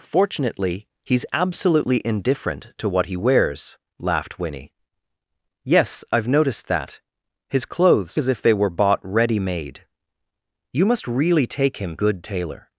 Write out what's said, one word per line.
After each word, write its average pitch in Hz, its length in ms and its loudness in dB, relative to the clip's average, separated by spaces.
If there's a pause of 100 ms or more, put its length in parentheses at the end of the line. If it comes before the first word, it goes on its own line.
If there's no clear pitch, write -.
"Fortunately, 117 840 -2 (160)
he's 123 280 2
absolutely 156 720 2
indifferent 107 760 -4
to 110 100 -2
what 90 160 2
he 90 100 -6
wears," 92 640 0 (220)
laughed 85 400 -2
Winnie. 76 320 -6 (920)
"Yes, 143 480 0
I've 113 160 0
noticed 139 400 0
that; 73 340 -4 (480)
his 135 160 0
clothes 143 520 2
as 127 100 0
if 127 140 -2
they 113 120 4
were 98 220 0
bought 101 260 2
ready 110 380 0
made. 87 460 -4 (880)
You 147 100 2
must 226 240 0
really 147 380 2
take 139 320 -2
him 85 180 -4
good 104 280 0
tailor." 85 460 -6 (100)